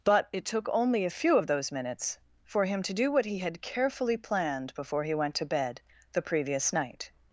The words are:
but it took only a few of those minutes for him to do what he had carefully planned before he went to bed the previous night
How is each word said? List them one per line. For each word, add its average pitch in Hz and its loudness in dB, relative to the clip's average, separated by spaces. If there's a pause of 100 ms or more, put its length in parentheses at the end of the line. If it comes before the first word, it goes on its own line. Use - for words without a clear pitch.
but 202 6
it 190 -6
took 220 -2
only 233 2
a 175 -4
few 330 4
of 175 4
those 143 0
minutes 127 -6 (260)
for 208 0
him 190 0
to 196 -4
do 247 0
what 277 4
he 208 -4
had 175 -6
carefully 247 -2
planned 151 -2
before 147 -4
he 156 -2
went 151 -2
to 156 -2
bed 139 -2 (320)
the 175 0
previous 139 0
night 143 -4 (220)